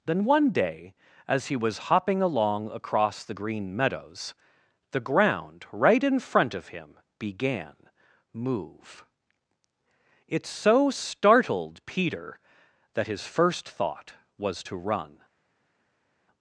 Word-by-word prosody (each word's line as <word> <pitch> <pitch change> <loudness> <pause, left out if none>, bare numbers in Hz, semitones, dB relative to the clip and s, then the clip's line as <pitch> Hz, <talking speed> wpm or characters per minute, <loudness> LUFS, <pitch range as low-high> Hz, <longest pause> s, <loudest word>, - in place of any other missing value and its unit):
Then 175 +6 0
one 290 +2 +5
day, 85 - -2 0.3
as 135 0 0
he 145 -3 -2
was 110 -5 -3
hopping 190 +1 +3
along 110 - 0
across 105 -1 -1
the 110 - -9
Green 105 -2 -6
Meadows, - - -3 0.6
the - - -1
ground 80 +3 +1
right 205 - +5
in 270 -1 +3
front 205 - +2
of 90 -4 -9
him 80 -4 -16 0.2
began 105 - -4 0.6
move. 125 +2 -7 1.2
It 160 0 -3
so 250 +7 +4
startled 205 - +3
Peter 180 -5 -4 0.5
that - - -2
his - - -6
first 170 0 +1
thought - - -6 0.2
was - - -5
to - - -10
run. 90 -5 -5
120 Hz, 115 wpm, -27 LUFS, -, 1.2 s, one